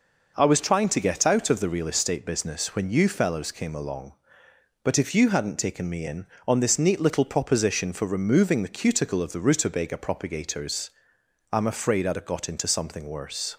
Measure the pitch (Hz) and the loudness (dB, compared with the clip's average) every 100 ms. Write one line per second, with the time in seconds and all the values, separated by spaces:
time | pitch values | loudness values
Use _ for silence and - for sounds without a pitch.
0 | _ _ _ - 147 147 - 196 208 120 | _ _ _ 2 6 6 4 2 2 2
1 | 92 87 151 214 - 113 98 85 80 - | 0 2 2 2 2 2 2 -2 -2 -2
2 | - 87 - 82 82 76 - - 95 120 | -2 -2 -4 -6 -6 -6 -4 -4 0 2
3 | 190 - 101 82 73 - 82 76 71 67 | 2 2 -2 0 -6 -8 -8 -6 -8 -8
4 | 67 _ _ - _ _ _ _ - 127 | -12 _ _ -20 _ _ _ _ 0 0
5 | 131 202 240 180 104 71 98 - 90 85 | 2 4 4 4 0 -4 -4 -4 -4 -4
6 | 80 80 - - - 127 123 - 165 202 | -6 -8 -12 -10 0 2 2 2 2 4
7 | 156 - 135 147 135 123 104 - 90 87 | 2 2 0 0 2 2 2 0 -4 -4
8 | 98 95 98 143 190 143 92 - - - | -4 0 4 4 4 2 -2 0 0 2
9 | - 92 82 87 104 156 101 85 85 80 | 0 -2 -2 0 2 2 0 -2 -4 -4
10 | - 90 87 80 76 73 73 - - _ | -4 -4 -4 -6 -6 -8 -6 -8 -8 _
11 | _ _ _ _ _ 107 110 - - 101 | _ _ _ _ _ -2 0 -2 0 2
12 | 92 85 85 90 - 82 - - 82 - | 0 -2 -4 -6 -6 -6 -4 -4 -4 -10
13 | 73 76 67 - - | -10 -10 -10 -10 -8